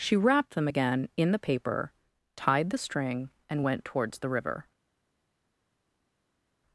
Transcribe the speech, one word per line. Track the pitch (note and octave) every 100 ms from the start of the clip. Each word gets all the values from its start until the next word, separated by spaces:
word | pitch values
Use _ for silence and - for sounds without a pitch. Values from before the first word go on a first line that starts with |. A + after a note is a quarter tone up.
She | - G#3
wrapped | A3 C#4+ -
them | -
again | D3 C#3+ B2+ B2+ C3 -
in | E3
the | G#3+
paper, | - B2+ B2 - - _ _ _ _ -
tied | - C#3 E3+
the | C4
string, | - D3+ C3+ B2 C3 _ -
and | D3+
went | C#3 C3 -
towards | C3+ A2 -
the | C3+
river. | B2+ D#2 A1+ - _ _ _ _ _ _ _ _ _ _ _ _ _ _ _ _ _ _ _ _